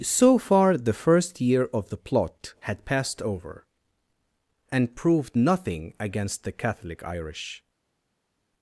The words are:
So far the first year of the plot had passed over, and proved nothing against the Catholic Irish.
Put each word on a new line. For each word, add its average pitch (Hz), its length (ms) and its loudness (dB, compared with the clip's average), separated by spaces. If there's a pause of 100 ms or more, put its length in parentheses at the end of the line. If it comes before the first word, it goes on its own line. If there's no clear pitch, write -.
So 254 360 4
far 190 380 4
the 117 160 -2
first 175 480 2
year 127 300 2
of 107 180 -4
the 104 80 -8
plot - 640 -4
had - 240 -8
passed 135 360 -4
over, 90 440 -8 (1040)
and 127 240 0
proved 165 420 2
nothing 117 640 0
against 101 460 -6
the 98 80 -6
Catholic 92 500 -6
Irish. 82 640 -10 (960)